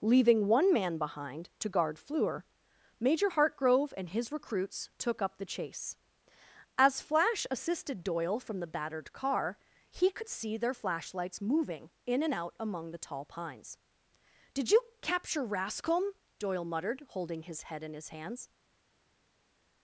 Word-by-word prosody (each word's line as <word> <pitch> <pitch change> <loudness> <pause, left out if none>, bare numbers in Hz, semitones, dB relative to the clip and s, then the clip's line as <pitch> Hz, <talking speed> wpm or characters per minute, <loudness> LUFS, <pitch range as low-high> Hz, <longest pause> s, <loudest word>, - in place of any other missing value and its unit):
Leaving 230 -2 +7
one 285 - +7
man 180 -7 +2
behind 150 +1 -5
to 215 - -1
guard 165 -5 +1
Fleur, 310 +2 -1 0.6
Major 320 - +4
Hartgrove 285 -4 +4
and 180 -3 -6
his 230 - -2
recruits 200 -10 -3
took 235 -2 -1
up 195 -1 -1
the 195 - -7
chase. - - -5 0.8
As 270 0 +7
Flash 335 +9 +4
assisted 275 - -2
Doyle 175 +4 0
from 215 -6 -6
the 175 - -3
battered 155 0 -6
car, 270 +1 -1 0.3
he 370 +1 +4
could 450 +3 -9
see 220 - -3
their 235 +2 +1
flashlights 185 -5 -4
moving 200 - 0 0.2
in 245 +3 +2
and 315 -2 +2
out 170 -8 -3
among 175 -7 -4
the 170 - -7
tall 140 -2 -7
pines. 170 +2 -10 0.7
"Did 275 +6 -1
you 450 +3 +9 0.2
capture 330 -4 0
Rascomb?" 240 - 0 0.3
Doyle 190 -4 -1
muttered, 195 - -3
holding 170 -4 -5
his 165 -3 -7
head 155 -1 -9
in 155 -1 -8
his 150 0 -9
hands. 170 +11 -9
210 Hz, 150 wpm, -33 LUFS, 170-275 Hz, 0.8 s, you